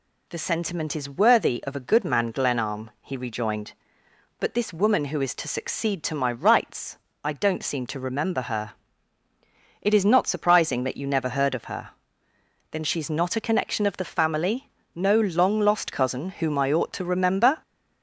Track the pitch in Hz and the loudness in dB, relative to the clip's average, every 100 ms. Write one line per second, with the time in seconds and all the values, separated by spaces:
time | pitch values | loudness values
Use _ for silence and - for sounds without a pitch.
0 | _ _ _ 165 - 170 165 170 156 151 | _ _ _ -8 -2 -2 -2 -4 -4 -4
1 | 139 139 214 240 165 123 - 139 123 220 | -6 2 6 6 4 -2 -4 -8 2 2
2 | 170 120 117 120 127 120 110 107 113 _ | 4 0 0 0 2 2 0 -4 -8 _
3 | - 131 123 113 113 107 104 - _ _ | -10 -6 -6 -2 -2 -2 -6 -16 _ _
4 | _ _ _ _ 202 240 233 160 214 190 | _ _ _ _ -2 -2 -4 0 2 2
5 | 143 147 135 - - - - - 220 185 | 0 -2 -4 -4 -8 -8 -8 -4 -2 -2
6 | - 156 127 120 175 233 - - - - | -4 -2 -2 0 2 2 0 -14 -16 -16
7 | _ _ 151 143 202 185 - 139 123 139 | _ _ -8 -2 0 0 -4 -6 -4 -6
8 | 127 131 175 147 123 110 107 - _ _ | -4 -2 -2 -2 -2 -4 -4 -12 _ _
9 | _ _ _ _ _ _ _ _ 202 202 | _ _ _ _ _ _ _ _ 2 4
10 | 190 - - 170 175 175 165 123 127 - | 6 4 2 -2 4 4 4 0 -2 -4
11 | 139 139 127 131 139 131 - 101 104 _ | -2 0 0 0 0 0 -6 -8 -8 _
12 | _ _ _ _ _ _ _ 160 156 170 | _ _ _ _ _ _ _ -6 -4 -4
13 | 151 156 175 226 - 220 - - 202 - | -2 -2 0 -2 0 0 0 -2 -2 -2
14 | 180 - 160 156 175 254 _ _ _ 170 | -6 0 0 0 -2 -2 _ _ _ -2
15 | 190 220 208 165 185 214 208 208 - - | 2 4 2 4 2 4 2 2 -4 0
16 | 131 127 180 - 160 147 135 156 - - | 0 0 -6 -4 -2 0 2 2 0 -4
17 | 175 180 180 190 233 320 _ _ _ _ | -4 0 0 4 2 0 _ _ _ _